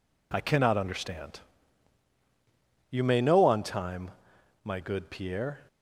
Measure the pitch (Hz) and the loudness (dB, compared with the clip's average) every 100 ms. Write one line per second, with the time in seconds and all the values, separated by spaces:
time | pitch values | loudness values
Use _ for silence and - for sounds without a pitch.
0 | _ _ _ 101 - 147 127 104 95 92 | _ _ _ -6 0 2 4 2 -2 -6
1 | - 85 71 - - _ _ _ _ _ | -8 -10 -14 -16 -20 _ _ _ _ _
2 | _ _ _ _ _ _ _ _ _ 127 | _ _ _ _ _ _ _ _ _ -2
3 | 127 123 127 180 165 110 98 107 90 90 | 2 4 6 6 6 4 -2 -6 -6 -8
4 | 92 - _ _ _ _ 107 95 90 98 | -10 -14 _ _ _ _ -8 -8 -4 -6
5 | - - 95 92 131 147 - _ | -6 -10 -8 -6 -6 -10 -20 _